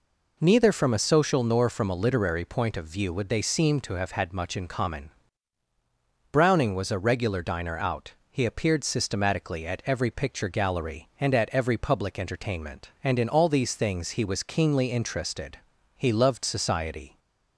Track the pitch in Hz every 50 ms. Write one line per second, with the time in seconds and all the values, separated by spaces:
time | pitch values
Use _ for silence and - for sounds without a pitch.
0 | _ _ _ _ _ _ _ _ 156 170 214 247 233 214 185 - 156 131 117 101
1 | - - 165 156 143 - - 135 120 113 113 120 123 117 - - 113 95 92 87
2 | 98 123 131 120 101 87 82 85 85 _ - 127 117 110 - 98 80 78 80 101
3 | 101 90 82 95 104 95 117 107 101 - - - 165 151 147 139 - - 101 87
4 | 92 - - 107 98 87 92 92 87 - - 101 90 85 - - 101 90 78 73
5 | 71 78 _ _ _ _ _ _ _ _ _ _ _ _ _ _ _ _ _ _
6 | _ _ _ _ _ _ - 143 165 185 190 165 131 107 95 92 95 - 113 95
7 | 90 117 127 120 120 110 95 90 80 - 87 85 85 85 82 80 101 90 82 -
8 | _ - - _ _ _ _ - 123 107 _ - - 160 160 147 - - - 123
9 | - - - 101 101 101 98 90 _ - 90 80 80 82 92 - - 135 135 117
10 | 127 117 - - 139 127 - - 113 95 - 117 101 95 92 87 78 80 76 76
11 | - _ _ _ 139 139 131 120 107 - - 131 120 123 117 - - - 143 92
12 | 101 95 _ - 95 87 95 - - 113 95 82 78 73 71 - - - _ _
13 | - 139 127 120 117 110 135 156 170 170 147 139 123 - - - 117 104 92 87
14 | 82 - - - 110 92 95 - - - - - 160 156 143 135 127 123 120 120
15 | 110 - - 82 80 - - - 73 71 - - _ _ _ _ _ _ _ _
16 | - 127 107 110 123 135 123 - - - - - - - 98 85 80 80 - -
17 | 69 - _ _ _ _ _ _ _ _ _